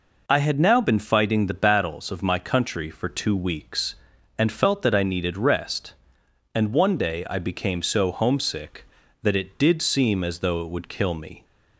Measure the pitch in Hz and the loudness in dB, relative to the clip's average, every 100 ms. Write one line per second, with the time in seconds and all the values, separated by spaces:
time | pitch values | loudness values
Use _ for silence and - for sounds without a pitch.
0 | _ _ - 143 147 139 175 247 190 107 | _ _ 0 2 2 2 4 4 4 0
1 | - 110 107 107 98 95 104 104 87 73 | 2 2 4 2 0 2 2 4 0 -6
2 | - 90 95 90 - 127 117 85 80 - | -10 -4 0 0 0 0 0 -6 -8 -6
3 | 90 - 113 98 90 78 - - - - | -6 -2 0 0 0 -4 -6 -6 -6 -8
4 | - _ _ - 110 - 101 202 - 101 | -20 _ _ -2 -2 2 2 2 2 2
5 | 98 92 87 87 127 90 78 - - - | 2 0 -2 0 0 0 -2 -10 -10 -20
6 | _ _ _ _ _ 113 107 127 190 160 | _ _ _ _ _ -2 0 2 2 0
7 | 87 82 - 95 85 90 101 90 - 107 | -2 -4 -6 -4 -6 -4 -4 -4 -2 0
8 | 95 - 117 139 - 76 76 - - _ | 0 0 0 0 -4 -8 -12 -18 -20 _
9 | _ _ 107 95 90 _ 147 165 - 143 | _ _ 0 0 -4 _ 2 2 0 2
10 | 120 98 87 80 90 85 85 87 - - | 2 2 -2 -2 -2 -2 -4 -8 -8 -2
11 | 95 82 78 - _ _ _ | -2 -2 -8 -18 _ _ _